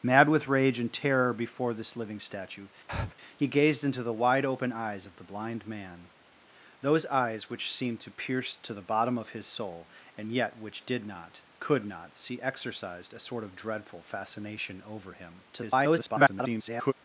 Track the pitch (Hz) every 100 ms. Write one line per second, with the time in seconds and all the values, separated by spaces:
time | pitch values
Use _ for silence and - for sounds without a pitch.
0 | 123 131 147 151 143 135 135 120 117 -
1 | 143 135 123 113 117 - 123 113 107 120
2 | 107 107 - 101 92 - 98 - - -
3 | - - - - 135 143 156 143 143 123
4 | 117 110 120 135 135 127 123 113 110 101
5 | 95 - 92 101 113 113 98 107 95 87
6 | 85 _ _ _ _ - - - 135 160
7 | 156 135 120 110 - 120 - - 127 113
8 | - - - 131 127 - - 101 95 110
9 | 117 123 107 110 - - 104 85 82 -
10 | - - 107 123 113 113 110 - - 123
11 | 104 92 85 - - - - 139 104 87
12 | 85 - - 120 127 135 120 - 95 87
13 | 90 113 - 120 104 92 110 107 104 87
14 | - 104 98 - 104 107 - 92 107 107
15 | 92 87 87 87 - - 113 131 143 165
16 | - 110 135 98 127 113 - 117 - -